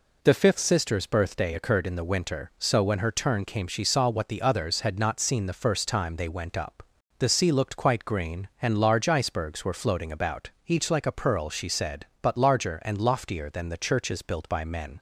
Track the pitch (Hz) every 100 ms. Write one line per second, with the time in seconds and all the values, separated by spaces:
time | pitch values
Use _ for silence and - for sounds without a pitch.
0 | _ _ - 135 196 - - 170 - 101
1 | - 110 95 - 90 82 - 101 90 90
2 | 85 95 90 78 65 _ - 120 98 101
3 | 110 - 147 107 98 113 87 - 104 143
4 | 123 107 - 101 123 107 85 - 113 95
5 | 110 - - 120 95 - 120 95 - 104
6 | 85 82 85 87 85 - 78 - - _
7 | _ _ 123 - 175 135 - - 139 117
8 | - 101 85 85 98 _ 120 107 110 113
9 | 139 156 107 95 78 - 95 - 117 90
10 | 80 78 85 73 - _ - 170 - 156
11 | - - 143 98 76 - 90 - 80 71
12 | - _ 123 120 135 131 98 80 - 101
13 | 113 131 - 87 73 85 85 85 - 127
14 | - 95 - 85 - 82 80 85 73 78